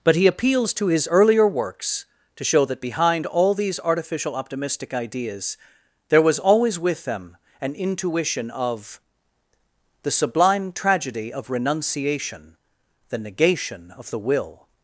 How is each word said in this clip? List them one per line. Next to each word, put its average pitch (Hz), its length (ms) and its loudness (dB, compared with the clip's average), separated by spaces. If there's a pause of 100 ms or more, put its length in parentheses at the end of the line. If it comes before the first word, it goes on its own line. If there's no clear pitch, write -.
But 165 120 4
he 185 120 4
appeals 240 460 2
to 208 140 -2
his 160 220 2
earlier 220 360 6
works 123 600 -4 (300)
to - 80 -12
show 147 220 4
that 127 140 -6
behind 160 460 0
all 185 280 2
these 196 260 -2
artificial 165 560 -2
optimistic 135 580 -6
ideas 117 640 -6 (500)
there 156 140 6
was 160 180 4
always 202 400 4
with 170 240 -2
them 92 320 -6 (260)
an 139 140 -6
intuition 170 760 -4
of 120 520 -6 (1000)
"the 143 80 -2
sublime 185 600 2
tragedy 131 640 -2
of 127 160 -10
renunciation, 135 1040 -4 (540)
the 117 80 -6
negation 107 760 -2
of - 180 -18
the 117 80 -6
will." 104 520 -4 (140)